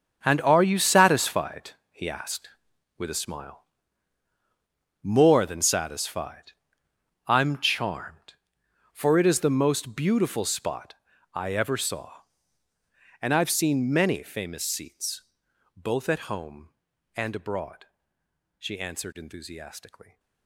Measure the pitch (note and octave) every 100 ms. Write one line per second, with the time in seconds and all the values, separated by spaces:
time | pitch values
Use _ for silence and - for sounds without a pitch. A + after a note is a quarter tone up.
0 | _ _ C3+ D3 C3+ D#3+ F#3+ G3 - F#3+
1 | F#3 C#3 - F#2 D2 - - _ _ -
2 | E2+ D2+ - - - _ _ _ _ _
3 | F2 D#2+ - D2+ C#2 - _ _ _ _
4 | _ _ _ _ _ _ _ _ _ _
5 | G2 A2+ D#3+ C#3+ F2+ E2+ - F#2+ D#2 C#2+
6 | - F2+ C#2+ - - _ _ _ _ _
7 | _ _ - B2 C#3+ C#3+ - - A2 D2+
8 | - D#2+ - _ _ _ _ _ _ -
9 | D3 D#3+ F3+ D3+ D3+ C3+ C#3+ C#3+ B2+ A2
10 | D#3+ A#3 F3 A#2+ F#2+ - - C2 - -
11 | _ _ _ F#2 F#2+ G2 A2 B2+ - D2+
12 | - - _ _ _ _ _ _ _ _
13 | _ _ A#2+ D3+ E3+ - D#3+ C3+ B2+ D3
14 | F#3 G2+ - G#2+ F2+ D#2+ - - D2+ _
15 | - - _ _ _ _ _ - A2 B2+
16 | D3 D#3 - G2 D#2 D2 D2+ _ _ _
17 | _ - A2+ G#2 F#2+ G2 D2 - - _
18 | _ _ _ _ _ _ - G2 F#2 E2+
19 | G2 E2+ D#2+ F2 D#2+ E2 D2+ - - -
20 | - _ _ _